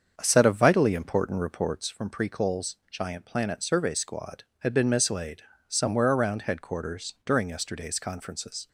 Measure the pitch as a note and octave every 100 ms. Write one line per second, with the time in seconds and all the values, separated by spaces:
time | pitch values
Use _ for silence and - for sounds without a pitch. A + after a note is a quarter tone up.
0 | _ - - B2 A#2 G2+ A#2+ F3+ B2+ F2
1 | E2 G2 - F#2+ E2+ - E2+ D#2 - -
2 | G2+ - G#2+ - G2 F#2 F#2 - _ -
3 | F#2 F2 - A#2+ A2 - - E3+ B2+ D#2
4 | - - - - - _ C3 B2 B2 B2
5 | - F#2+ D#2+ D2+ - _ _ - A2+ A2
6 | B2 C3 A2 G#2+ - F2 - E2+ E2 E2+
7 | - - - C3+ F2+ E2+ - E2+ E2 -
8 | - F2+ - D#2+ - - -